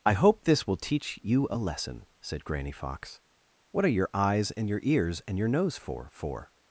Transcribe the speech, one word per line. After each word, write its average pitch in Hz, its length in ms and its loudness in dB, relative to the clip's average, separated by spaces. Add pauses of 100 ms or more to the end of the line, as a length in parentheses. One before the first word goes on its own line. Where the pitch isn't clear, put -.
"I 107 100 6
hope 180 320 4
this 156 200 4
will 95 120 0
teach - 440 -4
you 127 300 2
a 117 80 -4
lesson!" 73 480 -6 (140)
said - 220 -8
Granny 71 280 -4
Fox. - 500 -10 (480)
"What - 160 0
are 123 140 2
your 95 160 2
eyes 101 340 2
and 110 180 -4
your 101 140 -2
ears 90 460 2
and 95 100 -2
your 110 120 0
nose 156 280 0
for 62 340 -10
for? 64 400 -8 (200)